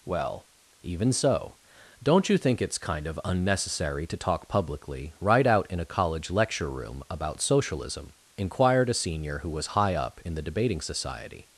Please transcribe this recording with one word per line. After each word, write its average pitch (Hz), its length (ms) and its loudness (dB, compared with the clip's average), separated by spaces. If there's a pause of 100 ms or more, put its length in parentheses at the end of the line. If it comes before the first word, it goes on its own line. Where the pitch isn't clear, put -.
"Well, 73 420 -4 (360)
even 90 280 0
so, 123 460 0 (460)
don't 185 260 6
you 202 80 6
think 127 240 2
it's - 160 -2
kind 76 300 -4
of 76 180 -4
unnecessary 90 840 0
to 92 100 -6
talk - 300 -2
publicly, 73 720 -4
right 120 280 4
out 107 240 4
in 90 80 -4
a 82 60 -4
college 80 440 -2
lecture 92 400 0
room, 65 400 -8
about 76 320 -6
socialism?" 76 720 0 (240)
inquired 127 520 4
a 120 40 0
senior 78 460 -4
who 78 100 -6
was 76 180 -4
high 101 280 4
up 64 280 -4
in 82 120 -6
the 78 80 -4
debating 85 380 -2
society. - 680 -10 (120)